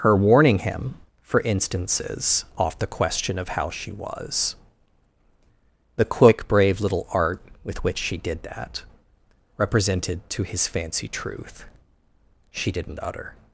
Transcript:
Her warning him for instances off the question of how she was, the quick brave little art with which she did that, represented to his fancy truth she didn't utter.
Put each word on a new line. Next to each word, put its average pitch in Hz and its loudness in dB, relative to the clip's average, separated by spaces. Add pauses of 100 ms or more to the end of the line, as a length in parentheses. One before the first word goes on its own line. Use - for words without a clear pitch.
Her 107 6
warning 107 6
him 92 -6 (320)
for - 2
instances - -2 (120)
off 82 -2
the 107 -2
question - -2
of 90 -6
how 80 -4
she - -10
was, - -6 (1400)
the 110 4
quick - 6
brave 98 4
little 95 -2
art 87 0 (240)
with - -6
which 92 0
she - -4
did 82 -6
that, - -10 (760)
represented 98 0
to - -4
his - -4
fancy 82 -6
truth - -10 (840)
she - -4
didn't 80 -8
utter. - -10 (180)